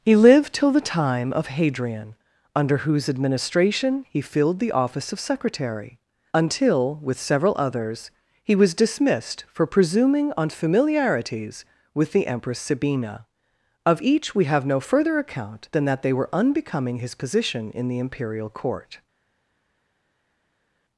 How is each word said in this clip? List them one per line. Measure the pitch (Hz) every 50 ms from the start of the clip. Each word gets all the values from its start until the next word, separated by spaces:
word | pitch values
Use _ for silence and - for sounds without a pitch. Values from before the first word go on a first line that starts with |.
| _
He | 226 220
lived | 214 220 240 262 302 285 - -
till | - 285 285
the | 262 294
time | - - - 165 151 131 127 123 123 131
of | - 156 160
Hadrian, | - 131 151 170 151 127 - 123 120 113 107 107 107 110 _ _ _ _ _ _ _ _
under | 147 143 131 143
whose | 135 - 156 151 147 -
administration | 147 139 127 139 135 135 123 - - - 175 180 208 208 - 262 262 262 277 262 _
he | - 147
filled | 135 - - 151 143 156 185 185
the | 240 226
office | - 127 127 123 - 151 - - 214
of | -
secretary; | - - 277 262 - 220 - - 139 120 110 107 104 117 - _ _ _ _ _ _ _ -
until, | 160 165 156 - - 269 254 175 135 123 135 151 151 151
with | 131 127 -
several | - - 147 139 156 202 - -
others, | 143 135 123 120 113 110 113 - - - _ _ _ _ _ _ _
he | - 208
was | 190 208 185 165
dismissed | - 226 220 - - 285 269 160 113 - - - - - _ _
for | - 165
presuming | 156 - 196 185 156 170 220 254 269 277 294 285 294 -
on | - 156 156
familiarities | - - 170 160 170 226 285 302 302 302 277 226 156 120 117 - 127 110 107 107 - - - _ _ _ _ _ _
with | 143 156 151 -
the | 202 -
empress | - 127 117 - 127 120
Sabina, | - - - 147 127 143 143 143 131 120 107 104 - - _ _ _ _ _ _ _ _ _ _ _ _
of | 170 170 156
each | - 254 285 - - - -
we | 208 175
have | 135 151 143 127
no | 139 139 135
further | 131 - - 285 311 330 320 302
account | 277 - - 135 107 101 110 107 - _
than | - 160 143
that | 139 135 127
they | - 135 131
were | 127 131 - -
unbecoming | 170 226 269 285 330 302 - - 147 127 123 123
his | 120 123 120 -
position | - 139 123 - 220 233 - - 120 110 107
in | - - 123
the | 123 123 123
imperial | 123 131 - - 123 110 110 110 110 107
court. | _ - - 135 104 90 - _ - - _ _ _ _ _ _ _ _ _ _ _ _ _ _ _ _ _ _ _ _ _ _ _ _ _ _ _ _ _ _ _ _ _ _ _ _ _ _ _